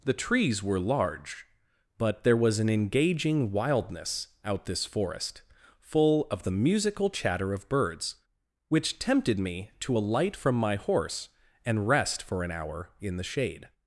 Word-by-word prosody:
The 130 Hz, -, +2 dB
trees 210 Hz, -, +1 dB
were 100 Hz, -1 st, 0 dB
large, 90 Hz, -, -2 dB, 0.5 s
but 105 Hz, -1 st, -1 dB
there 120 Hz, -1 st, +7 dB
was 115 Hz, -2 st, +3 dB
an 110 Hz, 0 st, +2 dB
engaging 140 Hz, -, +2 dB
wildness 105 Hz, +1 st, -1 dB
out -, -, -4 dB
this -, -, -1 dB
forest, -, -, -4 dB, 0.4 s
full 155 Hz, -1 st, +3 dB
of 100 Hz, -4 st, -4 dB
the 95 Hz, -, -2 dB
musical 200 Hz, -, +2 dB
chatter 95 Hz, -, -1 dB
of 100 Hz, 0 st, -8 dB
birds, 105 Hz, -, 0 dB, 0.5 s
which 160 Hz, 0 st, +2 dB
tempted 255 Hz, -, +2 dB
me 95 Hz, +2 st, -5 dB
to 125 Hz, -4 st, 0 dB
alight 120 Hz, -, +1 dB
from 135 Hz, -3 st, +1 dB
my 105 Hz, -3 st, +1 dB
horse 100 Hz, -, -1 dB, 0.4 s
and 110 Hz, -3 st, 0 dB
rest 145 Hz, +2 st, +3 dB
for 95 Hz, -3 st, -4 dB
an 90 Hz, -, -4 dB
hour 85 Hz, +2 st, -8 dB
in 100 Hz, -3 st, -5 dB
the 90 Hz, -, -6 dB
shade. -, -, -4 dB
110 Hz, 155 wpm, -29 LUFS, 100-155 Hz, 0.5 s, there